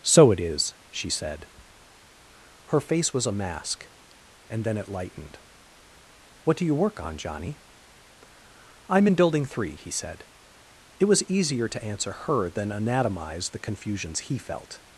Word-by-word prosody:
"So 155 Hz, -8 st, +11 dB
it 95 Hz, -, +1 dB
is," 80 Hz, -4 st, 0 dB
she -, -, -5 dB
said. -, -, -3 dB, 1.2 s
Her 155 Hz, -, +3 dB
face 160 Hz, +3 st, +1 dB
was 130 Hz, -2 st, +1 dB
a -, -, 0 dB
mask: 90 Hz, -6 st, -5 dB, 0.6 s
and 110 Hz, 0 st, -4 dB
then 110 Hz, -1 st, -1 dB
it 100 Hz, -2 st, -7 dB
lightened. 90 Hz, -2 st, -10 dB, 1.0 s
"What 160 Hz, -1 st, +3 dB
do 175 Hz, -, -1 dB
you 155 Hz, -3 st, +3 dB
work 205 Hz, +7 st, +1 dB
on, 80 Hz, -2 st, -8 dB
Johnny?" 75 Hz, -, -8 dB, 1.3 s
"I'm 190 Hz, +2 st, +7 dB
in 205 Hz, -2 st, +6 dB
Building 165 Hz, -5 st, +4 dB
Three," 130 Hz, -, -5 dB
he -, -, -15 dB
said: -, -, -5 dB, 0.8 s
it 190 Hz, -, +6 dB
was 195 Hz, -2 st, +6 dB
easier 150 Hz, -13 st, +1 dB
to 110 Hz, -, -7 dB
answer 105 Hz, -1 st, -4 dB
her -, -, -1 dB
than 105 Hz, +3 st, -4 dB
anatomize 100 Hz, -7 st, -2 dB
the -, -, -10 dB
confusions 100 Hz, -6 st, -5 dB
he -, -, -5 dB
felt. -, -, -11 dB
110 Hz, 150 wpm, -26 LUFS, 95-160 Hz, 1.3 s, So